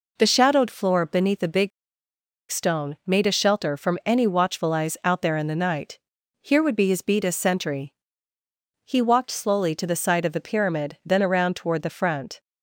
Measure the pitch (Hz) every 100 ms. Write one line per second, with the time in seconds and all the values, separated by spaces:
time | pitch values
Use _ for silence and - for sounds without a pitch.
0 | _ - 220 - 262 285 247 - 190 180
1 | 160 180 190 202 170 190 202 _ _ _
2 | _ _ _ _ _ - 185 160 147 147
3 | - 190 208 - 208 208 156 143 180 175
4 | - 240 226 180 180 - 165 160 160 -
5 | 180 180 170 156 151 156 180 151 - -
6 | _ _ _ _ - 285 311 214 190 185
7 | - 208 190 - 190 185 160 139 139 _
8 | _ _ _ _ _ _ _ _ _ 262
9 | 233 240 247 - 214 202 175 160 175 170
10 | - 175 165 160 - 214 196 160 147 -
11 | 165 190 190 180 180 180 170 165 160 -
12 | 180 147 139 - _ _